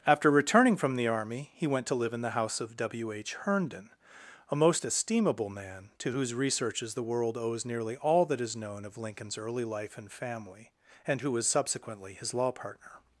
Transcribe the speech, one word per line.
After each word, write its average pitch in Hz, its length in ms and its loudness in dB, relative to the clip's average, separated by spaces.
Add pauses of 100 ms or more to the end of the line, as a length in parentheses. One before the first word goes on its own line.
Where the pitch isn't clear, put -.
After 147 280 8
returning 202 460 8
from 135 180 0
the 120 120 2
army, 113 460 -2
he - 140 -2
went 131 200 2
to 139 80 0
live 117 160 0
in 117 100 -4
the 117 100 -2
house 110 280 0
of 117 160 -8
W 113 360 -4
H 104 240 -8
Herndon, 180 560 -2 (580)
a 139 60 0
most 160 280 4
estimable 135 680 0
man, 98 380 -12 (100)
to 131 120 -2
whose 123 220 -2
researches 120 640 -2
the 123 80 -4
world 117 340 0
owes 117 280 -2
nearly 117 320 -4
all 170 280 4
that 143 160 -2
is 113 140 -4
known 104 280 -8
of 104 140 -12
Lincoln's 107 400 -8
early 117 260 -4
life 107 360 -6
and 101 120 -16
family, 113 600 -10 (340)
and 143 160 0
who 143 100 -2
was 117 160 2
subsequently 107 680 -2
his 113 200 -8
law 127 180 2
partner. - 500 -14 (180)